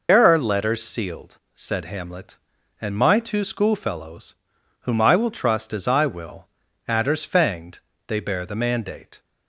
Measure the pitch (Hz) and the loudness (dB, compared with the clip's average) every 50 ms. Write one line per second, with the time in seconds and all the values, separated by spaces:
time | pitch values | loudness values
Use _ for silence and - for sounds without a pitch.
0 | _ - 185 233 240 185 165 160 131 107 101 101 101 110 113 110 - - - 123 | _ 6 6 8 8 8 6 6 2 2 0 2 2 0 -2 -2 -4 -6 -4 -4
1 | 104 90 85 71 65 - - _ _ _ _ - - - 107 92 85 - 101 95 | -4 -4 -6 -8 -12 -18 -20 _ _ _ _ -14 -6 -4 -4 -4 -4 -6 -8 -8
2 | 90 87 90 92 - - - _ _ _ _ _ _ _ _ _ 113 104 101 104 | -8 -8 -10 -12 -14 -16 -20 _ _ _ _ _ _ _ _ _ -6 -4 0 2
3 | 120 151 190 226 226 - - 208 202 - - - 202 220 220 - - 107 87 80 | 4 4 4 4 0 -2 -4 -4 -4 -4 -2 0 2 2 2 0 -2 -4 -4 -4
4 | 80 80 80 85 - - - _ _ _ _ _ _ _ _ _ _ - 117 113 | -10 -12 -14 -16 -18 -20 -20 _ _ _ _ _ _ _ _ _ _ -2 2 4
5 | 110 117 156 202 233 233 - - - 120 110 107 - - - 101 - 123 127 143 | 6 6 6 4 2 -2 -4 -2 0 0 0 0 -4 -6 -8 -4 -2 0 0 2
6 | 156 135 90 87 82 78 80 85 - _ _ _ _ _ _ _ _ - 117 113 | 0 -2 -4 -8 -12 -12 -14 -18 -20 _ _ _ _ _ _ _ _ -2 -2 0
7 | 110 131 156 151 - - - 180 165 117 90 85 82 87 85 - _ _ _ _ | 0 0 -2 -4 -4 0 2 2 2 2 0 -6 -10 -16 -18 -20 _ _ _ _
8 | _ - 110 107 104 107 98 90 90 85 104 110 120 120 123 120 104 95 78 76 | _ -6 -6 -4 -2 -4 -4 -4 -4 -6 -4 -2 -2 0 -2 -2 -4 -6 -10 -12
9 | 82 _ - - _ _ _ _ _ | -16 _ -20 -20 _ _ _ _ _